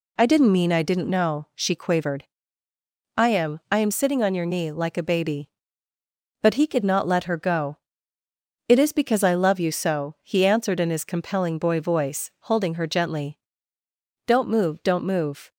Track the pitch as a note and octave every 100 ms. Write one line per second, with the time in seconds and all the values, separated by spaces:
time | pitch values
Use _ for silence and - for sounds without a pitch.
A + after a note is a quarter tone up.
0 | _ - A#3+ D#4 B3 F#3 F3 E3 D#3 F#3
1 | - F#3 E3+ D3+ D#3 - - E3+ - E3
2 | D3+ C#3 _ _ _ _ _ _ _ _
3 | _ - A#3 G3+ D#3 D3+ _ G#3 G#3+ -
4 | C#4 C#4 G3+ F#3 E3+ F3+ D#3+ D3+ E3 -
5 | D#3+ E3+ D#3+ D3 D3 _ _ _ _ _
6 | _ _ _ _ G#3+ A3+ D4+ C4 G3 F#3+
7 | - F3+ F3 E3 F#3 E3+ C#3+ D3 _ _
8 | _ _ _ _ _ _ - A#3+ D4+ -
9 | C#4+ G#3+ F#3+ F3 F#3+ F#3 E3 - F3 D3+
10 | C#3+ - _ F#3+ F#3+ A3+ G#3+ F3 E3+ D#3+
11 | - E3+ - G3 F3+ D#3+ E3+ E3 D#3+ E3
12 | C#3+ D3+ - _ - A3+ F#3+ E3 D#3+ F3+
13 | E3+ D#3+ C#3+ - _ _ _ _ _ _
14 | _ _ - B3 A#3+ A3 F3 D3+ G3 F3+
15 | F3 F#3+ D3+ C#3+ -